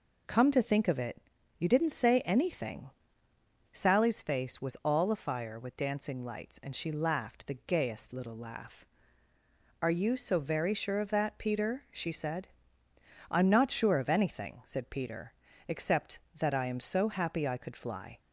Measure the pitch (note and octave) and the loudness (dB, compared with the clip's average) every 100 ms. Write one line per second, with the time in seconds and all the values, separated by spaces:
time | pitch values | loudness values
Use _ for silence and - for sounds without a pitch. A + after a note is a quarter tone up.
0 | _ _ - - C4+ C4+ - G#3+ G#3 C3 | _ _ -2 4 6 4 4 2 2 0
1 | A#2+ - _ _ _ _ E3+ B3+ E4 - | -4 -8 _ _ _ _ 4 4 4 4
2 | A#3+ B3 - G#3 F4 - A2 E2 C3+ _ | 4 4 4 2 2 -4 -8 -8 -14 _
3 | _ _ _ _ _ _ _ - F#3+ G3 | _ _ _ _ _ _ _ 0 4 4
4 | A#3 G#3+ - C3+ C3 - C3+ - D3+ D3 | 4 0 -2 -2 -2 -6 -6 -4 0 2
5 | F#3+ G#3+ - B2 A2+ A2+ B2 - C#3 C#3 | 2 -2 -2 -4 -6 -8 -10 -4 -4 -2
6 | - B2+ B2 G#2 - - C#3 B2+ E3 D3+ | -4 -6 -6 -8 -12 -12 -8 -4 -4 -2
7 | D#3+ D3 - - - C3+ - F3 B2+ G#2+ | 0 0 -4 -12 -10 -10 -2 0 0 -4
8 | - B2+ A2+ A2+ A#2 A#2 A2 - - _ | -6 -6 -8 -10 -12 -12 -14 -20 -20 _
9 | _ _ _ _ _ _ _ _ E3 E3+ | _ _ _ _ _ _ _ _ 0 2
10 | G#3 B3+ - F3 C#3 D#3 F3 G#3+ - G3+ | 0 0 0 0 0 0 0 -2 -2 -2
11 | G#3 G#3 G#3 - G#3+ G#3 G#3+ C4 _ - | 0 0 0 -4 -2 0 -2 -4 _ -8
12 | E3+ D#3+ D3+ E3+ - _ _ _ _ _ | -6 -4 -4 -6 -10 _ _ _ _ _
13 | _ - - E3+ F#3 G#3+ C4+ - A3 D3+ | _ -20 -2 4 6 6 4 2 4 2
14 | B2+ F3 F#3 - G2+ A#2+ - C3+ B2 C#3 | 2 2 0 -2 -10 -12 -8 -8 -6 -8
15 | B2+ G#2+ A#2 _ _ - - E3 - D#3 | -6 -8 -14 _ _ -18 -10 -4 0 0
16 | - - _ - D#3 C3+ B2+ B2 - F#3 | 0 -12 _ -4 -2 0 -2 -2 -2 0
17 | G#3+ G3 E3+ E3 C#3+ B2+ - - A#2+ G2 | 0 -2 -4 -2 -2 -4 -8 -10 -8 -8
18 | G2+ A2+ _ | -10 -18 _